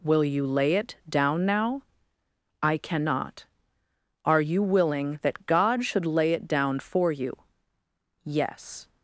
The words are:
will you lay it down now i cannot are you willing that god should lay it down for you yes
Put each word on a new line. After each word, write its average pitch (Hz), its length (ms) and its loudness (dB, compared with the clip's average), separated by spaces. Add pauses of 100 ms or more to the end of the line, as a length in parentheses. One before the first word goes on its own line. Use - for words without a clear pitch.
will 156 200 4
you 139 240 0
lay 139 260 2
it - 240 -4 (100)
down 151 380 0
now 220 380 -2 (800)
i 156 160 2
cannot 151 680 -4 (800)
are 156 160 4
you 165 220 0
willing 151 580 0
that - 240 -2
god 220 400 2
should 170 220 -2
lay 160 260 2
it - 140 -6
down 139 320 0
for 175 340 -2
you 131 240 -6 (880)
yes - 640 -6 (160)